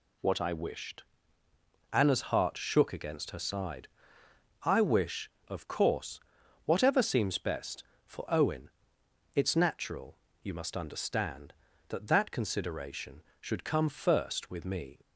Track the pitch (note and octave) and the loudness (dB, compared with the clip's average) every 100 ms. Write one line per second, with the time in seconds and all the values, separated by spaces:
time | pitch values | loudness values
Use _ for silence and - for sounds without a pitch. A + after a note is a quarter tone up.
0 | _ _ F#2+ F#2+ F2 E2 D#2+ C#2+ - - | _ _ 0 0 0 -2 -4 -6 -12 -14
1 | - _ _ _ _ _ _ _ _ A2+ | -20 _ _ _ _ _ _ _ _ 4
2 | D3 B2+ - A2 E2+ - - D#3 C#3 - | 4 2 2 2 2 -2 2 4 4 0
3 | D2+ D#2 - G2+ - G2+ F#2 C2+ - _ | -8 -8 -8 -8 -6 -4 -4 -6 -12 _
4 | _ - - _ _ _ D#3 G3+ G3 G#2+ | _ -20 -20 _ _ _ 0 2 6 4
5 | F2 - - _ _ F#2 - - A2 D2 | 4 -4 -10 _ _ -10 -8 4 4 4
6 | - - _ _ _ _ - - B3+ C4+ | -6 -14 _ _ _ _ 0 4 6 4
7 | - B2 G2+ - G2+ D2 - - - _ | 2 2 2 0 -2 -4 -6 -14 -16 _
8 | _ - - D#3+ B2 C2+ C#2 _ _ _ | _ -10 -2 2 2 0 -10 _ _ _
9 | _ _ _ - - D#3+ E3+ - - D2 | _ _ _ -2 2 2 2 0 -8 -8
10 | C2+ - _ _ G2+ E2+ E2 F#2 D#2 - | -10 -18 _ _ -6 -6 -4 -4 -6 -6
11 | - A2+ F#2+ C#2 C#2+ - _ _ _ G#2 | -4 -2 -2 -6 -16 -20 _ _ _ -8
12 | G#2+ F3 G#3 - G#2+ - F2 D#2 C#2 - | 2 2 2 -4 -2 -2 -4 -6 -8 -10
13 | - C#2+ _ _ - A2 - D#3 D#3+ - | -12 -14 _ _ -6 -6 -2 0 0 0
14 | - C3 C#2 - - - F#2 F#2+ C2+ C#2 | 2 2 0 -8 -8 -8 -4 -4 -6 -14
15 | _ | _